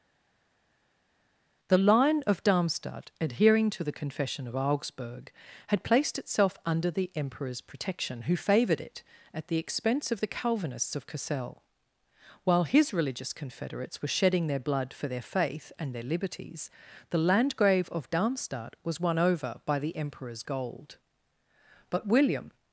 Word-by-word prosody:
The 185 -1 +7
line 260 +10 +6
of 200 -4 +2
Darmstadt, 175 -6 +1
adhering 215 - +5
to 170 - -5
the 150 - -3
Confession 140 -2 -4
of 120 +2 -7
Augsburg, 135 -3 -3 0.4
had 205 -2 +1
placed 255 +6 +3
itself 195 -3 +2
under 165 +2 +1
the 185 +2 -2
Emperor's 135 -4 -5
protection, 140 -5 -6
who 175 +6 +1
favoured 210 +6 +3
it - - -12 0.3
at 155 -1 -8
the 165 -1 0
expense 230 - 0
of 230 - -2
the 215 - -1
Calvinists 190 - -2
of 145 - -7
Cassel. 145 -4 -5 0.8
While 175 -2 +4
his 280 - +4
religious 135 -7 -2
confederates 130 -2 -9
were 145 - -4
shedding 180 -2 +3
their 140 -2 -1
blood 135 0 -2
for 145 - -5
their 125 -2 -5
faith 155 0 -2
and 140 -6 -5
their 120 - -6
liberties, 165 +2 -5 0.4
the 170 - +1
Landgrave 195 - +4
of 160 -6 -5
Darmstadt 165 - -2
was 165 -1 -3
won 170 -2 +1
over 165 -9 +1
by 145 -1 +1
the 155 +4 -4
Emperor's 130 -6 -7
gold. 130 -2 -7 0.9
But 180 +4 -2
William 265 +7 +3
165 Hz, 145 wpm, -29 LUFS, 135-195 Hz, 0.9 s, The